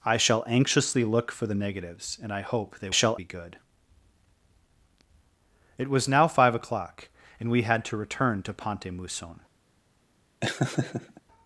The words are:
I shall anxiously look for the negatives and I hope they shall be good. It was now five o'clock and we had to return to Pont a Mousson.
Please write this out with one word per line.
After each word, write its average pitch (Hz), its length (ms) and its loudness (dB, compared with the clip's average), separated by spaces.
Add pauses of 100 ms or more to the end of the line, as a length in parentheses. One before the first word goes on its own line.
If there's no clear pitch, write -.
I 113 140 2
shall 113 300 4
anxiously 131 560 2
look 117 280 0
for - 140 -6
the 104 100 -2
negatives 95 640 -6
and 104 120 -8
I 98 80 -6
hope 104 380 -4
they 98 120 -8
shall 113 260 2
be 92 100 -8
good. 87 340 -14 (2250)
It 135 120 -2
was 135 180 2
now 143 200 6
five 123 260 6
o'clock - 560 -6 (300)
and 117 100 -4
we 120 140 4
had 113 220 2
to 110 120 -6
return 107 460 -2
to 104 100 -8
Pont 104 320 -8
a 92 60 -8
Mousson. 87 480 -12 (2000)